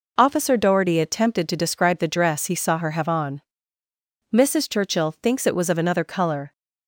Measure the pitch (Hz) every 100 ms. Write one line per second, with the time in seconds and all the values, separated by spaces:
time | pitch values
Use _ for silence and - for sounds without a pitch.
0 | _ - 262 302 - 247 196 190 185 165
1 | 160 - 226 208 160 165 165 - 175 175
2 | 160 175 175 151 - 175 - 165 165 160
3 | 156 165 143 143 _ _ _ _ _ _
4 | _ _ _ 220 277 311 - 208 190 180
5 | 156 - 233 262 - - 175 165 170 175
6 | 160 - 175 147 143 _ _ _